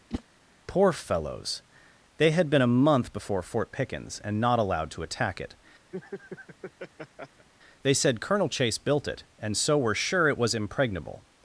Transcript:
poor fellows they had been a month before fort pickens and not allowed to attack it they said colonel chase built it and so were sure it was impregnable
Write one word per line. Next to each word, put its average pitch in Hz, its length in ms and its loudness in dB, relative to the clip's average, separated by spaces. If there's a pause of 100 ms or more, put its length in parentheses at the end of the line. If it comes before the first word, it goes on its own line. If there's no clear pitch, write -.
(640)
poor 185 260 4
fellows 71 680 -6 (560)
they 156 140 4
had 160 180 2
been 143 120 4
a 123 60 4
month 127 440 4
before 98 300 -4
fort - 300 -4
pickens 76 520 -8
and 104 160 -2
not 120 180 4
allowed 87 320 0
to - 120 -10
attack 95 380 -6
it - 160 -12 (2250)
they 139 120 4
said 131 260 2
colonel 196 300 0
chase 117 280 -2
built 143 300 0
it - 160 -10 (140)
and 107 180 -4
so 147 220 2
were 113 160 2
sure 175 340 2
it 135 100 2
was 117 160 2
impregnable 98 720 -4 (200)